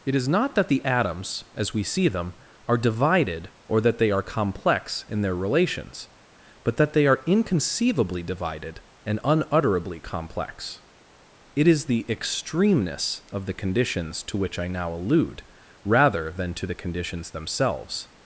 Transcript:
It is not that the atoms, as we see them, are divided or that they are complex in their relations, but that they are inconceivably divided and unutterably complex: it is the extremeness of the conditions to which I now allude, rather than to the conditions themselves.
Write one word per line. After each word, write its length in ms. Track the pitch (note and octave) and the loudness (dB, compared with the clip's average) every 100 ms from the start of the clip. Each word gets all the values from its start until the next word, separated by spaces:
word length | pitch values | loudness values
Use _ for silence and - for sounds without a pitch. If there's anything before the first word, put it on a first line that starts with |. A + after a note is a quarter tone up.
It 100 | - | 0
is 120 | C3+ B2+ | 0 2
not 280 | F#3 C#4 | 2 2
that 120 | - F3+ | 0 2
the 160 | C3+ | 2
atoms, 600 | C#3 B2 G2 E2+ G2 - - | 2 2 0 -2 -8 -10 -10
as 200 | - G#2 | -6 -2
we 100 | G#2+ | -2
see 240 | G2 F#3 F3 | -2 2 2
them, 280 | F#2+ F2 - - - - | 2 -6 -8 -20 -14 -2
are 100 | A#2+ | 2
divided 720 | A#2 A2 C#3+ F#3 A2+ E2 F2 - - | 2 2 2 4 2 -2 -10 -18 0
or 140 | A2 | 4
that 160 | A2+ A2+ | 4 4
they 140 | A2 | 4
are 120 | G2 | 4
complex 800 | - - G2+ - F#3 A2+ - - - | 0 -2 -2 0 0 0 -2 -10 -6
in 140 | G#2 | -2
their 140 | G2+ | 0
relations, 720 | F2+ F#2+ D3 F3 - A1+ - - - - - - - | 0 0 2 2 -2 -10 -16 -18 -20 -20 -20 -20 -4
but 140 | - A2+ | -4 2
that 160 | D3 | 2
they 120 | D3+ C#3+ | 4 4
are 160 | C3 E3 | 4 4
inconceivably 960 | G#3 A3+ F3 - - A#3+ F3+ F#2 F2+ | 2 2 0 0 0 0 2 0 -2
divided 580 | E2+ F2+ E2+ D#2+ D#2+ D#2+ - - | -4 -4 -6 -6 -10 -14 -20 -12
and 140 | A2 G#2+ | -4 -2
unutterably 760 | C3 D#3 - D3+ C#3 F#2 F2+ E2+ | 2 2 4 2 4 0 -2 -10
complex: 840 | - F2 D#2+ - D#2+ - - - - - _ - - - - | -8 -8 -6 -6 -8 -10 -14 -14 -20 -20 _ -20 -20 -20 -8
it 120 | - D#3+ | 2 4
is 180 | D#3 | 4
the 180 | C3+ A#2 - | 2 -2 0
extremeness 1200 | G#2+ - - - D#3+ G#3 E3 F2+ D2 - - - | -4 -4 -6 -4 2 4 4 2 -2 -6 -6 -8
of 140 | G2+ | -8
the 80 | F#2+ | -6
conditions 720 | F#2 G2 G2 B2 F#2 D#2+ D#2 | -4 -2 0 0 -2 -6 -8
to 160 | - G2+ | -6 -4
which 180 | F#2 - | -4 -4
I 100 | F2+ | -6
now 240 | F2+ F2 | -4 -6
allude, 520 | E2+ F#2+ D#3+ A2 B1 - - - - | -6 2 2 2 -6 -20 -20 -20 -10
rather 480 | G2+ A#2 C#3+ F2 D#2+ | 2 4 4 2 -4
than 240 | F2 F2 | -4 -4
to 100 | E2 | -4
the 80 | F2+ | -6
conditions 560 | F2 F2 E2+ F2 E2+ E2 | -6 -4 -4 -6 -8 -10
themselves. 800 | D#2+ D#2+ - C3 C#2 A1+ - - - | -10 -8 -2 0 -2 -6 -10 -10 -20